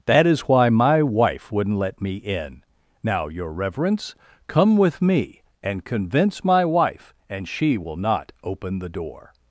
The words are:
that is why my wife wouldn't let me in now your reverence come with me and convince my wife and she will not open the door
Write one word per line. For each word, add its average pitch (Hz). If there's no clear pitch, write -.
that 143
is 165
why 127
my 131
wife 107
wouldn't 101
let 98
me 95
in 85
now 92
your 82
reverence 98
come 208
with 190
me 180
and 95
convince 123
my 185
wife 160
and 98
she 151
will 80
not 95
open 95
the 90
door 82